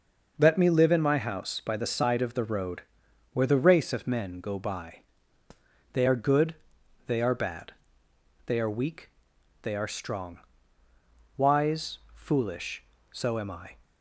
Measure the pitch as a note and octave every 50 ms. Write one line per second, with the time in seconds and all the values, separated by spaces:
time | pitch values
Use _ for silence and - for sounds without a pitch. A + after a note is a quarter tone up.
0 | _ _ _ _ _ _ _ - D3 D#3+ D#3+ F#3+ F3+ F3 E3+ D#3 D#3+ D3+ E3+ E3
1 | D#3 D3 D3 C3+ G#2 A#2 G2+ F#2+ - - - - _ - A2 G#2+ A#2+ A#2 - -
2 | C3 B2 B2 A#2+ B2+ A#2+ A#2 B2 A2+ G#2+ A2 G2+ F#2+ F2+ F2 - - _ _ _
3 | _ _ _ _ _ _ _ C3 C3 B2 C#3+ C3 C3+ F3+ F#3 E3 - - - A2+
4 | - B2+ B2 A#2+ G2+ F2+ F2+ F2+ - G#2 G2+ F#2+ F#2+ G#2+ G2 F2+ E2 D#2+ - -
5 | _ _ _ _ _ _ _ _ _ _ - _ _ _ _ _ _ _ - C3+
6 | B2 B2+ C3 A#2+ G#2 C#3+ C3+ C#3+ D#3+ D#3+ D#3+ - - - _ _ _ _ _ _
7 | _ - A#2+ A2+ A#2 B2 B2 - A2+ F#2 E2 D#2+ - - - _ _ _ _ _
8 | _ _ _ _ _ _ _ _ _ - A#2+ A#2 A2+ A2 G#2+ A2 C3 E3 D#3+ -
9 | - _ _ _ _ _ _ _ _ _ _ _ - A2+ G#2 G2+ G#2+ G#2 - -
10 | - - A2+ G2 F#2 F2 F2 - - _ _ _ _ _ _ _ _ _ _ _
11 | _ _ _ - _ _ _ - C3+ C#3 D3 D3 D3+ D3+ D#3+ D#3 - - - -
12 | - - - - - - D3+ C#3 A#2 G2 E2+ F2 - - - - _ _ _ _
13 | _ _ - - - A#2+ A#2 A2+ G#2 G2+ F2+ E2+ F2+ - - - - _ _ _